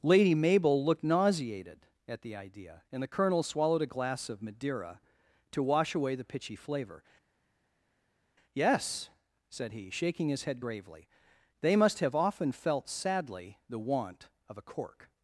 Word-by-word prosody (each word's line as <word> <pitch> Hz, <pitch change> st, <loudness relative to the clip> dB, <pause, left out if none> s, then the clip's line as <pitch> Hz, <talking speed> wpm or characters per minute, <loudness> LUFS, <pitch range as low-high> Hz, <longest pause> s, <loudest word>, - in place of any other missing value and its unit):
Lady 185 Hz, +3 st, +8 dB
Mabel 155 Hz, -3 st, +5 dB
looked 160 Hz, +1 st, +2 dB
nauseated 155 Hz, -, +1 dB, 0.2 s
at -, -, -10 dB
the 115 Hz, -2 st, -10 dB
idea, 95 Hz, -3 st, -15 dB
and 130 Hz, 0 st, -5 dB
the -, -, -5 dB
colonel 185 Hz, -2 st, +2 dB
swallowed 155 Hz, +1 st, +1 dB
a 140 Hz, -, -5 dB
glass 130 Hz, 0 st, -3 dB
of 110 Hz, -3 st, -9 dB
Madeira, 120 Hz, +5 st, -7 dB, 0.5 s
to 145 Hz, -, -2 dB
wash 150 Hz, +4 st, +2 dB
away 130 Hz, -2 st, 0 dB
the 130 Hz, -, -9 dB
pitchy 120 Hz, -4 st, -9 dB
flavor." 135 Hz, +3 st, -7 dB, 1.5 s
Yes," -, -, +1 dB, 0.4 s
said 120 Hz, -4 st, -8 dB
he, 100 Hz, -4 st, -12 dB
shaking 170 Hz, -, -2 dB
his 140 Hz, -2 st, -2 dB
head 140 Hz, -5 st, -5 dB
gravely," 100 Hz, -10 st, -10 dB, 0.5 s
they 170 Hz, +6 st, +5 dB
must 215 Hz, -1 st, +5 dB
have -, -, +1 dB
often 175 Hz, -6 st, +1 dB
felt 145 Hz, -3 st, -2 dB
sadly 105 Hz, -, -4 dB
the 115 Hz, -2 st, -8 dB
want 115 Hz, -6 st, -4 dB, 0.2 s
of -, -, -15 dB
a -, -, -14 dB
cork. -, -, -11 dB
140 Hz, 155 wpm, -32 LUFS, 110-160 Hz, 1.5 s, Lady